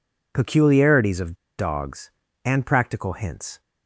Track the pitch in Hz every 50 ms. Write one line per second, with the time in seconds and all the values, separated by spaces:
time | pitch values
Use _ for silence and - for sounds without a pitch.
0 | _ _ _ _ _ _ _ 139 120 - - 156 151 147 139 135 139 147 151 135
1 | 107 104 92 87 92 82 85 _ _ _ _ - 101 85 76 73 71 69 69 -
2 | - _ _ _ _ _ _ _ _ 123 135 135 127 - 147 127 120 _ - -
3 | - 95 87 - 110 85 67 - - - - _ _ _ _ _ _